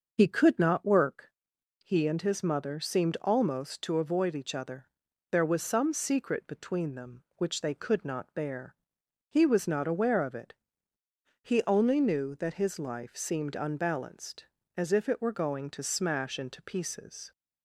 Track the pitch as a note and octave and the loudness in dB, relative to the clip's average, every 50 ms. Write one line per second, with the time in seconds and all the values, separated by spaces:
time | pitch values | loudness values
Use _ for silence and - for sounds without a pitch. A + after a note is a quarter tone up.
0 | _ _ _ - G3+ F3 - - D4 E4 - - E3+ E3 F3 - - G3 G#3 F#3 | _ _ _ 4 4 4 6 6 6 6 6 6 4 4 4 2 4 6 6 6
1 | C#3+ C3 _ - - _ _ _ _ _ _ _ _ _ _ _ _ _ G3 E3+ | 6 4 _ -10 -20 _ _ _ _ _ _ _ _ _ _ _ _ _ 0 2
2 | D3+ D3+ D#3 E3 F3 G3+ G3+ - - F3 D3+ C#3+ C#3+ C#3+ C#3+ D#3+ - - - F#3 | 2 2 0 0 0 -2 -2 0 0 0 0 0 -2 -4 -8 -6 -8 0 0 2
3 | F3 E3 D#3+ - - F#3+ G#3+ C4 B3 D#3+ C3+ C3 C#3 - - - - - E3 D#3+ | 2 2 0 -2 0 2 2 4 2 2 0 -4 -6 -8 -10 -10 -4 -2 0 0
4 | D#3+ D3 F3 F3+ F#3 F3+ D#3 D3 C3 - - C3+ C3 - B2+ C3+ _ _ _ _ | 0 0 0 0 0 -2 -4 -6 -8 -6 -8 -8 -8 -8 -12 -14 _ _ _ _
5 | _ _ _ _ _ _ - F3 E3 D#3 E3+ E3 - - - A3+ C4+ D#4+ D4+ - | _ _ _ _ _ _ 2 2 4 4 2 0 0 0 0 2 2 2 0 -2
6 | - - C#4 C4+ - - D#3+ - _ - D3 _ - - F#3 F3+ E3+ D3+ C3 B2+ | -2 0 0 0 0 -2 -4 -4 _ -10 -14 _ -8 -4 -4 -2 -2 -4 -6 -8
7 | B2 B2 B2 B2 _ _ _ _ F3+ E3 - - - D3+ D3 _ - - A3+ G3 | -12 -14 -16 -20 _ _ _ _ -4 -4 -4 -4 -4 -4 -4 _ 0 -2 -2 0
8 | - C#3 C3 B2+ - _ _ - D3+ C#3+ C3 B2+ C3 C3+ _ _ _ _ _ _ | 0 -6 -6 -6 -8 _ _ -6 -4 -4 -6 -8 -10 -14 _ _ _ _ _ _
9 | _ _ _ _ _ _ _ D4 E4 D4 A#3+ G3 - F3+ D#3 C#3+ C#3+ D#3 E3+ F3 | _ _ _ _ _ _ _ 4 4 6 4 2 2 0 -2 0 0 -2 0 0
10 | A3 B3 A#3+ F#3+ D3 B2+ A#2+ A2+ A2+ _ - _ _ _ _ _ _ _ _ _ | 0 2 2 0 0 -2 -6 -10 -12 _ -20 _ _ _ _ _ _ _ _ _
11 | _ _ _ _ _ _ _ _ _ - A#3+ A#3 - - G3+ G3+ A3+ A#3+ C4+ D4 | _ _ _ _ _ _ _ _ _ 0 0 2 2 4 4 4 4 4 4 4
12 | C#4+ A3+ D#3+ C#3+ C#3 C3+ C#3 - E3+ E3 - - G3 G3 - - D3 C3 A#2+ A#2+ | 4 2 2 0 -2 -4 -6 -4 -6 -6 -2 0 -2 -2 -2 -4 -6 -6 -6 -8
13 | A#2+ A#2+ _ - - - F3 D#3 D3+ C#3+ C3+ - C#3 D3+ D3+ C#3+ E3+ E3+ D#3+ C3 | -8 -12 _ -10 -4 -4 -2 -2 -2 -4 -4 -4 -4 -4 -2 -2 -2 -2 -2 -2
14 | B2 - - _ - - - - - _ _ _ _ _ _ - F3 D#3 F#3+ G#3 | -6 -10 -14 _ -16 -16 -16 -16 -20 _ _ _ _ _ _ -4 0 2 2 2
15 | G#3 - A#3 - A#3 A#3 G#3+ - E3 D3 C#3+ C#3 C#3 C#3+ - - C3+ - - - | 2 0 -2 -2 -2 -4 -2 -2 -2 -2 -2 -4 -6 -8 -10 -8 -6 -6 -4 -2
16 | F#3 E3+ D#3 C3+ C3+ C3 - - C3+ B2+ - - _ - - F#3 E3 - - - | -2 0 0 -2 -4 -4 -6 -8 -8 -8 -10 -14 _ -8 -8 -6 -6 -6 -10 -12
17 | - - - - - - _ _ _ _ _ _ | -16 -18 -18 -18 -18 -18 _ _ _ _ _ _